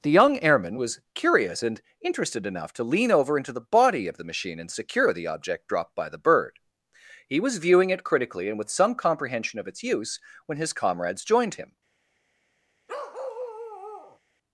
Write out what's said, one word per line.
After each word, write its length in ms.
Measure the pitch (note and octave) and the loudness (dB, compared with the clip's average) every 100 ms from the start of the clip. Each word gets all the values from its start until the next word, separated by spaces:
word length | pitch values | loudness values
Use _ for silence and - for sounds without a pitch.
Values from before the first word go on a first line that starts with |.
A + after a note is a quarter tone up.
The 80 | D3+ | 6
young 280 | E3 C#4 C#4 | 6 6 4
airman 400 | D#3 C#3 F2 A2+ | 4 4 2 -4
was 240 | A#2+ - _ | -6 -6 _
curious 480 | - E4 D#4+ F#2+ E2+ | -2 2 2 2 -2
and 200 | A#2 A2 _ _ | -4 -4 _ _
interested 460 | F4 - D#3+ A2+ G2 | -6 -4 -4 -4 -6
enough 260 | F2+ D#2 | -6 -8
to 120 | - A#2 | -6 -2
lean 260 | F3 A#3+ | 0 4
over 240 | F3 C3+ D3 | 4 4 -2
into 160 | C3 | -2
the 160 | A#2+ - | -10 2
body 400 | A3 B3+ E3 F2 | 4 4 2 -6
of 80 | - | -8
the 80 | |
machine 340 | E2+ D#2+ F#2 D#2+ | -10 -8 -8 -10
and 140 | E2+ | -10
secure 400 | - - - F#3+ | -10 -4 2 2
the 160 | E2+ E2 | 0 -6
object 400 | D#2 - E2+ - | -6 -6 -6 -2
dropped 260 | F#2 E2+ | -4 -4
by 140 | - D#2 | -8 -8
the 100 | D#2+ | -2
bird. 400 | D#3 D3 D#2+ _ _ _ _ _ - - _ | 4 4 2 _ _ _ _ _ -20 -20 _
He 120 | C#3 | -2
was 180 | C4 A3 | -2 -2
viewing 320 | E3+ F3+ F#3+ | 6 6 6
it 140 | F3+ | 0
critically 440 | - D3 A#2+ F2+ F#2+ | 2 0 0 -4 -4
and 100 | G#2+ | -4
with 120 | G#2 | -6
some 260 | - G3+ A#3+ | 2 2 4
comprehension 640 | E3+ D#3 C3+ B2 A2 G#2+ | 0 0 -2 -4 -4 -8
of 80 | F#2+ | -10
its 160 | - | -10
use, 360 | B3 E3 A2 - - - - | -4 -4 -4 -10 -14 -20 -10
when 120 | D3 | -6
his 160 | D#3+ | -6
comrades 500 | - G2+ F2 F2 F#2+ | -2 -2 0 -4 -6
joined 320 | - A3+ A3+ - | 0 2 2 -6
him. 200 | - _ _ _ _ _ _ _ _ _ _ _ _ B4+ - A#4+ C5 A4+ B4 A4 A#4 G4 G#4 G4+ - _ _ _ _ | -16 _ _ _ _ _ _ _ _ _ _ _ _ -12 -10 -10 -10 -8 -10 -12 -14 -14 -16 -16 -18 _ _ _ _